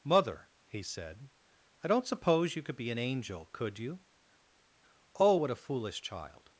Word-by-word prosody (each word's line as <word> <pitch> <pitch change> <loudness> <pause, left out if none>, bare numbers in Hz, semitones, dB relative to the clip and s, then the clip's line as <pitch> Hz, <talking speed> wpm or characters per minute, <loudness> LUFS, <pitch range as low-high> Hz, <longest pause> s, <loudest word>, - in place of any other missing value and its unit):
"Mother," 185 +6 +4 0.2
he 105 - -8
said; 95 - -9 0.5
"I - - -1
don't 245 +5 +4
suppose 170 -9 +3
you 160 - -5
could - - -7
be 120 -2 -4
an 115 - -3
angel, 120 -9 -3
could 110 -3 -5
you?" 140 +11 -7 1.2
"Oh, 200 0 +9
what 150 -7 +2
a 120 - -2
foolish 125 -8 -5
child!" - - -10
130 Hz, 165 wpm, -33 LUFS, 115-175 Hz, 1.2 s, Oh